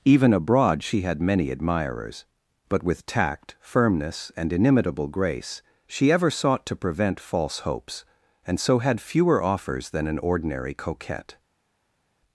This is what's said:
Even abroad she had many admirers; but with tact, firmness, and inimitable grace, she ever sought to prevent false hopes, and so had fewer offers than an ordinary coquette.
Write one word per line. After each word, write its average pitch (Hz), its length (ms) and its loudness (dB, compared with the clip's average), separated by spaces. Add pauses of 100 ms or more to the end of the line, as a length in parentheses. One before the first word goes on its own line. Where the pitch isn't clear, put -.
Even 135 300 8
abroad 98 480 2
she 107 200 -2
had 85 200 -4
many 87 300 2
admirers; 67 720 -4 (440)
but 98 120 0
with 85 240 -4
tact, 78 540 -4
firmness, 92 760 0
and 82 160 -4
inimitable 90 560 2
grace, 76 540 -4 (240)
she - 260 2
ever 170 200 2
sought - 340 -2
to - 100 -6
prevent 92 440 -2
false 80 400 -4
hopes, - 440 -8 (420)
and 90 140 -2
so 127 200 2
had 123 200 0
fewer 160 440 0
offers 90 480 -4
than 78 160 -2
an 78 100 -4
ordinary 73 560 -4
coquette. - 600 -10 (1000)